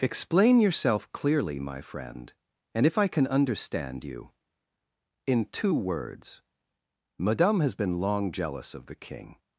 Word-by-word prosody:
"Explain 200 - +5
yourself 175 - +2
clearly, 145 - -1
my 70 0 -8
friend; - - -12 0.4
and 115 +5 +3
if 160 +6 +3
I 205 - +4
can 150 -7 +1
understand 120 - -2
you" 65 -4 -11 1.0
"In 120 -4 +2
two 195 - -1
words. 90 - -5 0.8
Madame 170 - +2
has 140 -4 0
been 90 -5 -2
long 100 -2 -1
jealous 75 -6 -6
of - - -15
the - - -13
king." - - -15
110 Hz, 140 wpm, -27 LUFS, -, 1.0 s, Explain